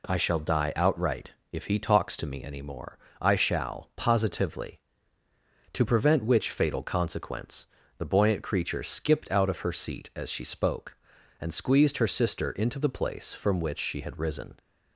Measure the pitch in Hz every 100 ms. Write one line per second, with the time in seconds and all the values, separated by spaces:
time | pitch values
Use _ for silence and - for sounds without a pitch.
0 | - 92 - 85 78 78 76 - 92 85
1 | 85 67 - _ _ 80 - 104 - 104
2 | - - 76 67 62 71 71 65 - -
3 | - _ 95 101 - 82 64 50 - -
4 | 120 117 107 - 87 - 53 - _ _
5 | _ _ _ _ _ _ _ - 120 117
6 | 139 156 110 117 - - 82 69 - 90
7 | 87 82 - 57 - - - _ _ _
8 | 76 95 107 101 - 95 85 69 - -
9 | - 151 - 98 95 87 92 - - 67
10 | - - 71 - - - 92 71 - _
11 | _ - _ _ 85 - - 135 147 -
12 | 110 - 117 - 71 - 117 135 139 -
13 | 67 - - - 104 92 80 71 - 73
14 | 67 73 80 71 50 - _ _ _